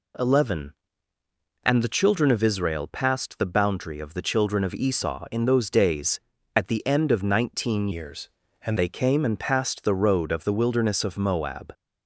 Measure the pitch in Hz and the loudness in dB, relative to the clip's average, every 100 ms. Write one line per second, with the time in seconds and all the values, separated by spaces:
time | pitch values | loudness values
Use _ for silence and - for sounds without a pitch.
0 | _ - 127 139 131 85 71 _ _ _ | _ -4 2 4 2 -2 -6 _ _ _
1 | _ _ _ _ _ _ - 123 113 - | _ _ _ _ _ _ 0 2 0 2
2 | 196 196 143 113 110 98 85 78 73 - | 2 4 2 4 2 2 -2 -2 -6 -4
3 | 131 131 - - 92 104 104 95 82 73 | -2 -2 -6 -6 -2 2 2 0 -6 -10
4 | 76 85 - 113 104 101 95 - 131 - | -8 -6 -2 0 2 0 -2 -2 -2 -2
5 | 80 67 - 117 117 131 110 113 95 76 | -4 -6 -6 -2 2 2 4 4 4 2
6 | 73 - _ _ _ - - 113 - 143 | -4 -8 _ _ _ -2 0 -2 0 0
7 | 156 110 101 101 120 - 123 107 101 85 | 2 2 2 2 0 -4 -2 0 -2 -4
8 | 76 71 - _ _ _ - 104 90 - | -10 -14 -20 _ _ _ -4 0 0 0
9 | 127 143 139 107 - 131 131 - - 95 | 0 2 0 -2 -2 -2 -2 -4 -2 2
10 | 104 95 78 82 - 101 120 120 110 101 | 2 2 0 -2 -2 0 0 0 0 -2
11 | 101 98 101 87 71 69 - - _ _ | -4 -2 -2 -2 -4 -8 -14 -20 _ _